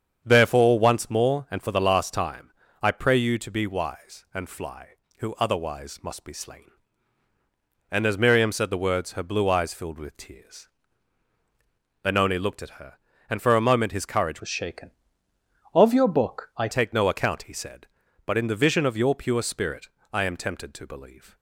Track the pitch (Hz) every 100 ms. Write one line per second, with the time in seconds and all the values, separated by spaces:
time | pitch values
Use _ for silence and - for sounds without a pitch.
0 | _ _ 113 120 113 123 117 117 113 117
1 | - 110 123 143 135 98 - 95 95 92
2 | - - 85 64 - _ _ _ 104 -
3 | 139 131 120 117 - 107 104 92 80 67
4 | - - _ 95 90 - 76 65 65 _
5 | _ _ 110 - 113 92 80 73 71 -
6 | 87 - - - - - _ _ _ _
7 | _ _ _ _ _ _ _ _ _ 101
8 | 107 98 120 117 113 - 104 95 95 92
9 | - - 87 101 98 90 85 - 87 76
10 | 73 - - 67 _ - - _ _ _
11 | _ _ _ _ _ _ _ _ _ _
12 | 98 98 95 92 98 - 80 - 67 _
13 | _ _ _ 110 123 113 117 123 110 98
14 | - 110 85 76 - - 90 - - _
15 | _ _ _ _ _ _ _ 160 226 247
16 | 254 151 107 - - - 110 - 113 113
17 | 98 - 110 80 - - - 64 _ _
18 | _ _ - 107 117 104 151 170 139 110
19 | 127 139 - 120 - - 87 67 - _
20 | _ 104 95 87 98 87 76 - - 69
21 | 65 65 - _